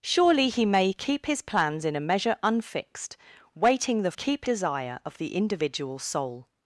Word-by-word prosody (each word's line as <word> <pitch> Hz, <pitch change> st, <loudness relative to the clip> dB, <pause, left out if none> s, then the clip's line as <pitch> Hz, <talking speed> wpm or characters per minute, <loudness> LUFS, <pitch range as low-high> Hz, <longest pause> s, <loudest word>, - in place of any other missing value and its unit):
Surely 340 Hz, -7 st, +5 dB
he 235 Hz, -1 st, +1 dB
may 195 Hz, -2 st, +4 dB
keep 285 Hz, +9 st, -3 dB
his 295 Hz, -3 st, -1 dB
plans 155 Hz, -5 st, 0 dB
in 155 Hz, -1 st, -1 dB
a 145 Hz, -, -2 dB
measure 190 Hz, +9 st, +1 dB
unfixed, 225 Hz, +2 st, -3 dB, 0.4 s
waiting 245 Hz, -2 st, +3 dB
the 180 Hz, -2 st, -1 dB
keep 285 Hz, -, -3 dB
desire 140 Hz, -, -2 dB
of -, -, -10 dB
the 160 Hz, +1 st, -7 dB
individual 155 Hz, -9 st, -2 dB
soul! 130 Hz, -4 st, -5 dB
195 Hz, 160 wpm, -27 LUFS, 150-245 Hz, 0.4 s, Surely